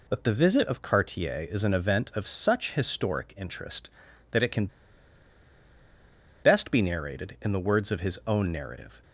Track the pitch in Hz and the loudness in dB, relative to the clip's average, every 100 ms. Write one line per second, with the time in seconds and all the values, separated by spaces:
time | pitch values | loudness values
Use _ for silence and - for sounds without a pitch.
0 | _ 127 120 107 175 254 - 127 - 101 | _ -2 0 4 4 4 0 -4 2 2
1 | 95 - 80 67 82 104 104 92 92 101 | 2 -4 -4 -4 -4 0 2 2 2 0
2 | - - - - - 247 - - 127 - | 0 -6 -2 2 2 2 -2 -2 -2 -2
3 | 101 71 - - 90 - - - - - | -2 -4 -6 -10 -10 -10 -10 -10 -12 -20
4 | - - _ 117 117 - 101 _ - - | -20 -20 _ 0 2 0 -2 _ -20 -20
5 | - _ - _ - - - - - - | -20 _ -20 _ -20 -20 -20 -20 -20 -20
6 | - - - - - 202 - 135 92 85 | -20 -20 -20 2 4 4 2 2 2 -2
7 | 73 67 92 - 110 98 92 104 101 92 | -6 -8 -12 -6 -4 -2 2 2 0 -2
8 | 95 - - 107 95 80 64 62 - - | -2 -4 -2 0 0 -4 -8 -14 -16 -20
9 | - | -20